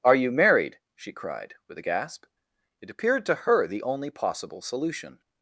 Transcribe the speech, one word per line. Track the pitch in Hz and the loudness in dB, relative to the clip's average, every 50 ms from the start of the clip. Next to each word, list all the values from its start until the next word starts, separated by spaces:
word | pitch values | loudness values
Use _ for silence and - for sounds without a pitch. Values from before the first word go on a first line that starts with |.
| - | 8
"Are | 123 135 | 6 6
you | 135 127 127 | 6 4 0
married?" | 123 143 185 214 170 113 78 67 - _ _ _ _ | 2 4 6 6 6 4 2 -2 -8 _ _ _ _
she | _ - 98 | _ -14 -14
cried, | - - - 85 71 53 50 - - _ _ | -14 -10 -10 -10 -8 -10 -12 -14 -18 _ _
with | _ 85 | _ -16
a | 82 | -8
gasp. | 82 87 85 92 131 165 - - - _ _ _ _ _ _ _ _ _ _ _ | -4 -2 -2 -2 -2 -4 -12 -18 -20 _ _ _ _ _ _ _ _ _ _ _
It | - 202 | -18 -16
appeared | - - - 226 262 262 202 | -10 -2 0 0 0 0 0
to | - 156 | 0 -2
her | - - - 240 190 107 | 0 2 4 4 4 4
the | 82 - 107 - | 0 -4 -4 -4
only | 127 135 139 143 147 | -4 -4 -4 -6 -10
possible | _ - 110 92 82 - - - - 92 | _ -4 -4 -4 -2 -4 -10 -12 -12 -14
solution. | - - 123 131 151 165 151 - - 71 - _ _ _ _ _ | -10 -6 -4 -4 -4 -4 -4 -6 -12 -14 -18 _ _ _ _ _